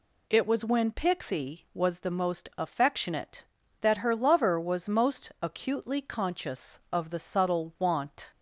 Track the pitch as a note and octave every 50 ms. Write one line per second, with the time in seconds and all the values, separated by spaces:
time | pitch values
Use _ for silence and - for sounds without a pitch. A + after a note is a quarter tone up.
0 | _ _ _ _ _ _ G#3+ A3+ - G#3 A3+ A3 - G#3+ A#3+ A#3 A3+ A3+ A3+ -
1 | - F4 F4+ F4+ - - G3+ D#3 C3+ C3+ D#3 E3+ _ _ _ F#3 F3+ F3+ F3 -
2 | - F#3 F3 F3+ F3+ F3+ F3 - - - _ - D#3+ - - - A#3+ C#4+ C#4+ -
3 | - F3+ E3 C#3+ - _ - - - _ _ _ _ _ _ _ - G#3+ G#3+ G3
4 | G#3 A#3+ A#3 A3 A#3+ C#4 E4 E4 C4 F#3+ E3+ E3 E3+ F3 F3+ F3+ - G#3 G#3 A3
5 | A#3+ C#4 C4+ - - - - _ - E3 _ - - C4 C#4 - - - C4+ C#4+
6 | C4+ - - A#3 G3 F3+ F3+ - - D3+ C3 - - - - - _ _ - F3
7 | D#3+ D#3+ E3+ E3 - - - G3+ F#3 F3+ F3 E3+ D#3+ E3 _ _ F#3 F3+ E3+ D3
8 | C#3 D3 _ - - - _ _